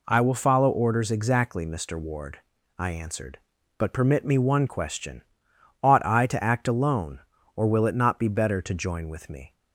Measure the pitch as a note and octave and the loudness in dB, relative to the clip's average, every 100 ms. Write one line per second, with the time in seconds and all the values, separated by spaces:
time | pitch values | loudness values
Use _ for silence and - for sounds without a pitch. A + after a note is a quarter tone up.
0 | - A#2 B2 B2+ C#3 C3 C3+ - A#2 A2+ | 2 2 2 2 2 4 4 2 0 0
1 | G#2+ A2 A2 B2+ A#2+ F#2 E2 D#2+ - E2 | 0 -2 2 2 0 -4 -6 -6 -8 -8
2 | D#2 D2+ C#2+ - _ _ _ - F#2 E2 | -6 -8 -10 -14 _ _ _ -8 -6 -6
3 | D#2+ - C2 - _ _ _ _ A2 - | -10 -12 -12 -16 _ _ _ _ -2 2
4 | B2+ C#3+ C#3+ C3+ B2+ C#3+ C3+ - D#2+ - | 2 2 2 2 2 2 0 -4 -6 -8
5 | - A#1+ _ _ _ _ _ _ C3+ C#3 | -12 -14 _ _ _ _ _ _ 4 4
6 | F2+ A2+ B2 C3+ G#2+ A#2 - A#2+ C#3+ B2+ | 4 2 2 0 0 0 0 0 0 0
7 | D#2 C2 _ _ _ - A2 A2 A2 A#2 | -4 -12 _ _ _ -2 2 2 2 2
8 | B2 - A2+ G#2 A2 F#2+ - F2+ F#2 E2+ | 0 0 -2 0 0 -2 -4 -6 -4 -6
9 | D#2+ D#2 - C#2+ C2 _ _ | -8 -12 -14 -16 -16 _ _